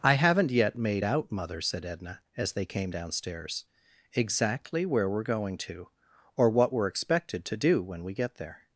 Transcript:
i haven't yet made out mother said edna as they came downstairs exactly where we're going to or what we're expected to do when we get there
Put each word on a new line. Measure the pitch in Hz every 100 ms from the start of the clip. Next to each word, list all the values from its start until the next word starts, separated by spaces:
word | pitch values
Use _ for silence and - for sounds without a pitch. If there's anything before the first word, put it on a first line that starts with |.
i | 139
haven't | 139 170 180 160
yet | 120 104 120
made | 113 101
out | 101 147 -
mother | 101 85 82
said | - 90
edna | 87 85 87 92 _ -
as | 104
they | -
came | 95 104 95
downstairs | 87 85 - 92 82 80 - - _ _ _ _
exactly | - 113 - 110 120 - 165
where | 185 127 98
we're | 104
going | 113 110 101 95
to | - 85 87 _ _ _ _ -
or | 117
what | 117 123
we're | 127 98
expected | - - 170 - 90 -
to | 107
do | 143 156
when | 92 85
we | 90
get | 98 123
there | - - - _